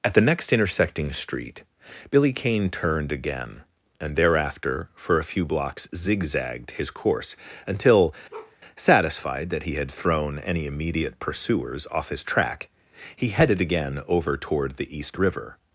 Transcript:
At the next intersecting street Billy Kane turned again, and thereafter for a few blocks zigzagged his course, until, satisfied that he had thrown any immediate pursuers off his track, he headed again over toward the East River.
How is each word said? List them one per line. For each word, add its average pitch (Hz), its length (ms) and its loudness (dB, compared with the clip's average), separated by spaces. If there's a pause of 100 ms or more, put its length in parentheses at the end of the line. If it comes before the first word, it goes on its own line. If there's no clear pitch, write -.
At 113 120 0
the 107 60 8
next 139 300 2
intersecting 90 600 2
street - 520 -6 (460)
Billy 139 240 4
Kane 107 380 0
turned 78 400 -2
again, 65 500 -6 (380)
and 76 160 -4
thereafter 78 800 2
for - 240 2
a 76 40 -2
few 90 220 -2
blocks 73 480 -4
zigzagged 76 800 -2
his - 180 -6
course, - 460 -2 (320)
until, 101 480 6 (600)
satisfied 80 760 2
that 78 120 -4
he 73 140 -4
had 71 160 -4
thrown 76 480 0
any 85 260 -2
immediate 76 540 -2
pursuers 69 720 -2
off 80 180 -4
his - 140 -4
track, - 460 -2 (460)
he 123 140 -2
headed 107 320 4
again 78 460 0
over 76 280 2
toward 69 420 -2
the - 200 -6
East - 220 -6
River. 90 400 -2 (180)